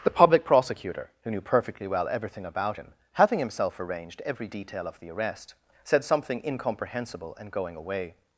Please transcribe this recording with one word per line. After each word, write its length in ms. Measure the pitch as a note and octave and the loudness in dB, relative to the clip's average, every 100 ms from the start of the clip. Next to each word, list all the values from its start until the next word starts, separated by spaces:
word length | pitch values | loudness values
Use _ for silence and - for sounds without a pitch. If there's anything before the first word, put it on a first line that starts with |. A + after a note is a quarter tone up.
The 60 | - | 0
Public 340 | - E3+ D#3+ | 8 8 8
Prosecutor, 680 | - C3+ C3 - F#2+ D#2+ - _ | 6 4 4 -6 -6 -8 -12 _
who 60 | A#2 | -6
knew 120 | G#2 | -6
perfectly 440 | - B2 A2+ - | 2 2 2 -8
well 220 | G2 F#2 F2 | -4 -2 0
everything 360 | A#2 G#2+ - | -2 -6 -10
about 340 | F2+ F#2 G#2 | -8 -4 -4
him, 180 | G#2 - _ _ | -4 -14 _ _
having 260 | - G#3+ G#3+ | 4 4 4
himself 400 | A#2+ - F#2+ - | -4 -2 -2 -2
arranged 420 | F2+ F2 E2+ - | -6 -6 -8 -10
every 220 | C#3+ B2+ G#2+ | -8 -8 -8
detail 400 | G#2 F#2+ G2 F2 | -10 -8 -8 -8
of 140 | - | -10
the 100 | E2+ | -12
arrest, 440 | F2 A2 - - - _ _ | -6 -6 -6 -18 -20 _ _
said 220 | - D3 | 2 2
something 360 | - D3+ - A#2+ | 4 0 0 -6
incomprehensible 920 | - C3 B2 G#2+ G2 B2 A#2 E2+ E2 - | -4 -4 -4 -4 -6 -6 -8 -10 -12 -12
and 140 | G#2 | -8
going 240 | G2+ F2+ | -6 -6
away. 400 | E2 E2+ G2 F2+ _ _ | -8 -6 -6 -6 _ _